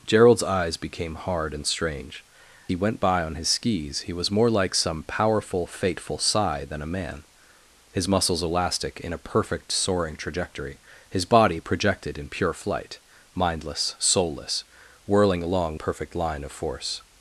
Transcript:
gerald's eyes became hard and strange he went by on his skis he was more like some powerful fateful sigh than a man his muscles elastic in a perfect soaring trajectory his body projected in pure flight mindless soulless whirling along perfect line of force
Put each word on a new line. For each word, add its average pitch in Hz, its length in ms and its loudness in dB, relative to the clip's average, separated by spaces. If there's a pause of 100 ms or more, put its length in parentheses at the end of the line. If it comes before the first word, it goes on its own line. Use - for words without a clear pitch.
gerald's 113 360 8
eyes 85 340 0
became 80 380 -8
hard 80 380 -4
and 76 120 -8
strange - 600 -4 (420)
he 92 80 0
went 101 240 0
by 92 240 4
on 80 120 -4
his 76 140 -4
skis 78 520 -2
he 90 120 -8
was 87 180 -2
more 110 180 6
like 98 240 2
some 80 300 -2
powerful 107 640 0
fateful - 500 -4
sigh 78 480 0
than 73 160 -8
a 73 80 -6
man 82 340 -6 (680)
his 92 180 -2
muscles 90 360 2
elastic 87 580 -2
in 85 100 -8
a 80 60 -8
perfect - 540 -2
soaring 85 440 -2
trajectory 80 640 -8 (300)
his 92 160 -2
body 104 340 6
projected 90 580 -2
in 71 120 -10
pure 85 240 -2
flight - 460 -6 (340)
mindless 82 640 -2
soulless 78 680 0 (420)
whirling 98 360 4
along 82 380 -2
perfect 78 400 -6
line 78 300 -2
of 76 80 -12
force - 500 -6 (180)